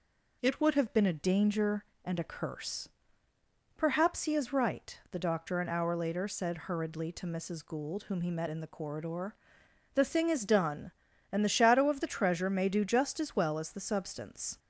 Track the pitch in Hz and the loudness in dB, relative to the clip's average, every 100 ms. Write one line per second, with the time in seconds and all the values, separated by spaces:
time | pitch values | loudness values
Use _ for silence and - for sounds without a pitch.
0 | _ _ _ _ 247 - 302 285 233 214 | _ _ _ _ 0 4 4 4 4 4
1 | 202 160 185 190 208 202 208 208 _ _ | 4 2 2 4 4 4 0 0 _ _
2 | - 175 160 - 147 - - - - _ | -6 -4 -4 -6 -6 -6 -10 -10 -12 _
3 | _ _ _ _ _ _ _ - 311 277 | _ _ _ _ _ _ _ 0 0 4
4 | 339 - - 302 240 269 226 123 - - | 2 2 -2 0 0 0 0 -2 -12 -20
5 | _ 175 175 165 - 175 180 170 170 170 | _ -4 -2 -2 -2 -4 -2 -2 -2 -2
6 | 165 170 202 - 175 170 - 170 160 156 | -2 -2 -4 -4 -4 -4 -4 -4 -4 -4
7 | 165 - 175 165 - 165 - 156 151 196 | -6 -6 -6 -6 -6 -10 -8 -8 -6 -6
8 | - 185 175 165 165 160 160 - 151 151 | -4 -4 -2 -2 -4 -6 -10 -8 -8 -6
9 | 165 170 190 - _ _ _ _ _ - | -6 -6 -8 -10 _ _ _ _ _ 0
10 | 269 330 330 302 202 208 160 147 - _ | 2 2 2 0 4 2 2 -4 -12 _
11 | _ _ _ 202 208 - 233 247 285 277 | _ _ _ 0 0 6 6 8 4 0
12 | 320 - 190 165 190 190 190 202 202 240 | -4 0 0 2 0 0 2 0 2 2
13 | 285 - 302 - 160 156 160 196 - 202 | 2 -4 -2 0 0 -2 -6 -10 -4 -4
14 | 185 - 107 - - - | -4 -12 -12 -10 -12 -10